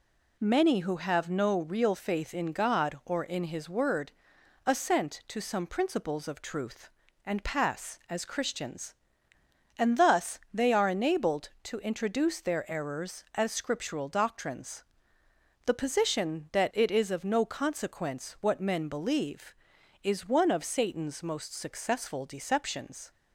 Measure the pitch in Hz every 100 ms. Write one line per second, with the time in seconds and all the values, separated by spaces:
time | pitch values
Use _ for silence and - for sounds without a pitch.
0 | _ _ _ _ 208 247 330 220 175 175
1 | 180 175 170 185 208 190 156 202 233 190
2 | - 165 156 175 170 156 226 214 147 147
3 | - 175 160 180 170 160 156 190 285 170
4 | 143 _ _ _ _ _ - 262 - 339
5 | 156 - - 220 - 202 175 - 370 220
6 | 160 151 151 143 - 156 117 - - _
7 | _ _ - 202 - 285 196 - - -
8 | - 175 - - 269 - 135 - - _
9 | _ _ _ _ _ _ _ - 233 240
10 | 349 175 - - - 202 247 220 196 185
11 | 262 349 190 147 - _ - 226 214 220
12 | 214 247 320 330 - 165 - 160 147 143
13 | 180 - - - 220 - - 240 - 156
14 | 139 196 220 - 160 123 - - _ _
15 | _ _ _ _ _ _ - 247 269 392
16 | 440 - 165 156 151 196 185 202 226 214
17 | 202 180 190 226 220 - 294 - - -
18 | 160 131 - - 208 - 190 180 151 147
19 | 185 302 151 - - - _ _ _ _
20 | 196 190 - 269 359 175 - - 214 -
21 | 156 139 170 151 - - - - - 185
22 | - 139 135 139 - 277 - - - -
23 | - _ _